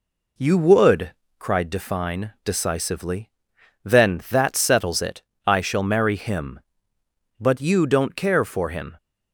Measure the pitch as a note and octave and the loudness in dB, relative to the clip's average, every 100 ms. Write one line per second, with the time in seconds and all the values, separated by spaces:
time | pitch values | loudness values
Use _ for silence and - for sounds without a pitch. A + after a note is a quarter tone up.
0 | _ _ _ _ C3+ F#3 D#3+ G3 F#3+ F2 | _ _ _ _ 0 2 6 6 6 4
1 | E2+ _ _ _ - F#2 E2+ F#2 - F#2+ | -2 _ _ _ -2 -2 -2 -6 -6 -6
2 | F2 F2 G#2+ _ - F#2 F#2+ E2 - F2 | -4 -6 -10 _ -8 -4 -4 -6 -6 -6
3 | F2 F#2 A2 _ _ _ _ _ G2+ A#2+ | -6 -8 -10 _ _ _ _ _ 2 4
4 | A2 F2 - B2+ C3 - - A#2+ F2+ E2 | 4 0 -2 0 0 -2 0 0 0 -4
5 | F2 - _ _ - G2 F#2 G#2 G2 A2 | -6 -10 _ _ 0 0 0 -4 0 0
6 | A2 G#2 - F#2 C#2 C2+ _ _ _ _ | 0 -2 -4 -6 -6 -14 _ _ _ _
7 | _ _ _ _ A#2 C3 D3 F#3+ D3 C3+ | _ _ _ _ -2 -2 0 0 2 2
8 | C3+ - G3 F3 G#2+ - E2 E2+ D2 E2 | 0 -4 -2 0 -2 -4 -6 -6 -12 -18
9 | _ _ _ | _ _ _